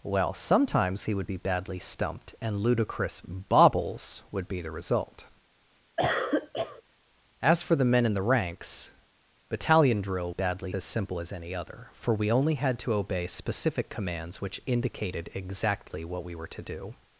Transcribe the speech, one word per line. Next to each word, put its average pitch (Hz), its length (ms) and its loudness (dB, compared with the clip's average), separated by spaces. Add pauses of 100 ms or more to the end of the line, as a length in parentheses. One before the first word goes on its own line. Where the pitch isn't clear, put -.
Well, 95 300 0
sometimes 110 680 2
he 107 100 -2
would 98 140 -2
be 95 100 -4
badly 92 420 -4
stumped, - 640 -2
and 110 180 -4
ludicrous 110 640 0
"bobbles" 95 1080 2
would 95 160 -4
be 92 140 -4
the 82 100 -8
result. 87 540 -4 (2250)
As 170 200 4
for - 140 2
the 135 80 2
men 123 220 6
in 110 80 2
the 98 80 0
ranks, 98 720 0 (580)
battalion 131 520 4
drill 92 300 -2
badly 92 420 -2
as 95 120 -2
simple 92 360 -2
as 85 120 -6
any 87 240 -8
other, 90 380 -10
for - 200 -2
we 104 160 2
only 139 240 4
had 131 260 0
to 117 140 -2
obey 92 320 0
specific - 640 0
commands 87 500 -4
which - 280 -6
indicated 104 680 -2
exactly 95 720 -2
what 87 200 -6
we 87 120 -8
were 80 120 -10
to - 140 -10
do. 87 340 -8 (240)